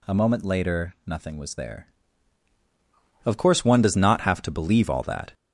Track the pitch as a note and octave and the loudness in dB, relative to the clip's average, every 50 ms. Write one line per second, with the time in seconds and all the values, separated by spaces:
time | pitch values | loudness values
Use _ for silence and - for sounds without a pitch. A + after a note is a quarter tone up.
0 | _ - F#2+ G2+ A2 A2+ A#2+ - - F#2+ F#2+ F#2 F2+ F2+ F2 E2+ E2+ E2+ - _ | _ -2 0 2 2 2 0 -2 -2 -4 -2 -2 -2 -2 -2 -4 -4 -8 -12 _
1 | _ F#2 D#2+ D#2 - E2 D#2 D2 C#2+ C#2+ - - C2 A1+ G#1+ - - _ _ _ | _ -10 -10 -10 -10 -12 -12 -12 -12 -12 -10 -10 -10 -10 -12 -16 -18 _ _ _
2 | _ _ _ _ _ _ _ _ _ _ _ _ _ _ _ _ _ _ _ _ | _ _ _ _ _ _ _ _ _ _ _ _ _ _ _ _ _ _ _ _
3 | _ _ _ _ _ A#2+ G2+ - - F3+ F3 - - A#2+ B2 A#2+ A2 G2+ - G2 | _ _ _ _ _ -4 -2 2 4 2 4 4 4 4 4 6 4 4 4 4
4 | F#2+ G2+ G#2+ - - G2 F2+ - - - D2+ E2 D#2+ E2+ A2 A#2 G#2+ - C2+ B1+ | 4 4 2 2 0 -2 -2 -2 -4 -8 -6 -6 -2 2 2 2 2 2 -2 -4
5 | - - - G1+ - - _ _ _ _ | -4 -6 -8 -8 -10 -16 _ _ _ _